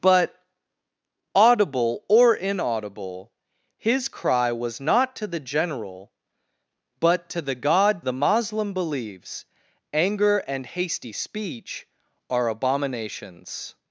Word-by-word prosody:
But, 185 -1 +5 1.0
audible 195 - +4
or 230 +2 +7
inaudible, 105 - -4 0.5
his 260 +4 +1
cry 125 -1 +1
was 120 0 -4
not 255 - +2
to 210 - -4
the 170 -3 -4
General, 125 - -4 0.9
but 170 +1 +2
to 170 - -3
the 135 -3 -3
God 180 +9 +3
the 130 - -1
Moslem 210 - 0
believes, 135 - -5 0.5
anger 205 +6 +3
and 135 -2 -5
hasty 170 -8 -4
speech 195 - -6 0.4
are 125 -2 +1
abominations. 115 -6 -4
150 Hz, 105 wpm, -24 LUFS, 120-200 Hz, 1.0 s, or